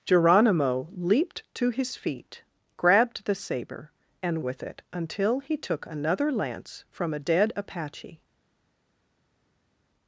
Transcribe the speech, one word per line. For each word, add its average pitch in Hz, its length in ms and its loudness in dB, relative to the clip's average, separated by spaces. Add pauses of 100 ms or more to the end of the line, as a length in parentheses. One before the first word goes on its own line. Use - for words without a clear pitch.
Geronimo 165 920 4
leaped 196 560 -4
to 247 160 -2
his 247 280 -4
feet, - 460 -8 (360)
grabbed 208 480 4
the 202 80 0
saber, - 580 -8 (300)
and 165 200 -2
with 131 240 -4
it - 180 -10 (100)
until 196 480 -2
he 302 180 -4
took - 280 -6
another 160 460 -2
lance 131 580 -6
from 165 240 -4
a 147 60 -4
dead 175 360 2
Apache. 170 640 -10 (1900)